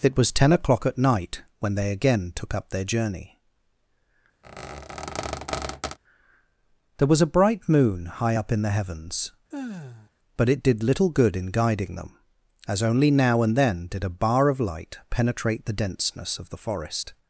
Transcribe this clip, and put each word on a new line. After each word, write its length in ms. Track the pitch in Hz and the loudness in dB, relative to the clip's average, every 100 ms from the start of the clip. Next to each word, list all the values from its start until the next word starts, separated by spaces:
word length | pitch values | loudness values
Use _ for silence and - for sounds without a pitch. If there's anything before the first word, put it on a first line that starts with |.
It 160 | 139 131 | 2 2
was 140 | 120 | 0
ten 200 | - 139 | 4 6
o'clock 360 | 175 - 120 135 | 6 4 0 0
at 100 | - | 2
night 460 | 135 110 87 - - _ | 2 2 -2 -12 -16 _
when 160 | 107 | -2
they 160 | 101 101 | 0 -2
again 420 | 98 135 113 87 | 0 2 2 -2
took 220 | - - | -8 -6
up 160 | 104 - | -6 -4
their 140 | 95 | -6
journey. 540 | 95 117 110 92 - _ _ _ _ _ _ _ _ _ _ _ - - 69 69 - - - - - - - - - - - - _ _ _ _ _ _ _ _ _ - | -2 -2 -2 -6 -12 _ _ _ _ _ _ _ _ _ _ _ -20 -16 -16 -16 -14 -12 -8 -8 -6 -8 -6 -6 -6 -8 -10 -12 _ _ _ _ _ _ _ _ _ -2
There 120 | 139 | 4
was 120 | 156 | 4
a 120 | 165 | 4
bright 360 | 175 202 233 - | 4 4 2 2
moon 380 | 151 120 92 85 | 4 4 2 -8
high 300 | - 117 | -2 0
up 180 | 113 107 | 0 0
in 100 | 110 | -2
the 80 | 107 | 0
heavens, 600 | 104 90 82 80 - - _ _ 285 247 185 135 117 107 _ _ | 0 -2 -10 -10 -10 -10 _ _ -10 -10 -10 -14 -18 -20 _ _
but 140 | - 120 | -2 0
it 140 | 143 | 2
did 200 | 131 113 | 2 2
little 280 | 113 135 190 | 0 2 2
good 260 | 147 113 92 | 4 2 2
in 140 | 92 | -2
guiding 480 | 101 117 104 92 87 | 0 0 0 -4 -8
them, 220 | - _ _ _ _ _ - | -14 _ _ _ _ _ -6
as 160 | 101 | -2
only 260 | 110 120 147 | 0 4 4
now 320 | 139 127 117 | 4 4 2
and 160 | 110 113 | 2 2
then 300 | 131 87 87 | 2 0 -6
did 160 | 98 | -6
a 120 | 95 87 | -6 -2
bar 320 | 110 127 143 | 0 2 2
of 120 | 131 | 0
light 400 | 107 80 - - _ | -4 -4 -14 -20 _
penetrate 560 | - 117 - 117 113 - | 0 0 0 -4 -4 -4
the 140 | 101 | -4
denseness 580 | 101 85 - - - - | -4 -4 -8 -6 -10 -10
of 120 | - | -12
the 80 | - | -10
forest. 580 | - 95 76 - - - | -6 -6 -6 -10 -12 -16